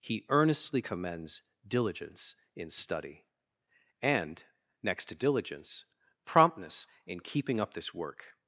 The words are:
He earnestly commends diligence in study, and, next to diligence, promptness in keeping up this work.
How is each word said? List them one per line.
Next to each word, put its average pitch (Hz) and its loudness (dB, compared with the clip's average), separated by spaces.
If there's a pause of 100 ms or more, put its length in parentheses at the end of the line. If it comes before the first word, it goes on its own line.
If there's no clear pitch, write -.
He - -4
earnestly 147 4
commends 87 -6 (240)
diligence 104 -2 (180)
in 82 -8
study, 76 -4 (760)
and, 92 0 (380)
next 98 -2
to - -10
diligence, 120 -2 (400)
promptness 160 6 (180)
in 90 -8
keeping 135 -2
up 104 -2
this - -8
work. 78 -10 (140)